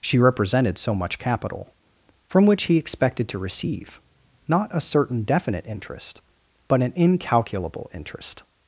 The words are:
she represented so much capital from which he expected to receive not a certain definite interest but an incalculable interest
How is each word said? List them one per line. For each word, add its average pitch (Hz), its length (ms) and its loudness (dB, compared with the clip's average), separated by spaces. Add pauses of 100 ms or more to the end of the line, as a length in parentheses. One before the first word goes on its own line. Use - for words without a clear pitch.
she - 160 0
represented 120 600 4
so - 160 -2
much 90 260 -4
capital 117 540 -6 (540)
from 196 200 4
which 208 180 4
he 170 120 2
expected 127 520 -2
to 101 100 -8
receive 104 640 -6 (460)
not 175 260 0
a 165 80 0
certain 127 420 0
definite 117 440 -2
interest - 540 -12 (480)
but 131 120 4
an 123 140 0
incalculable 120 1000 0
interest - 500 -12 (240)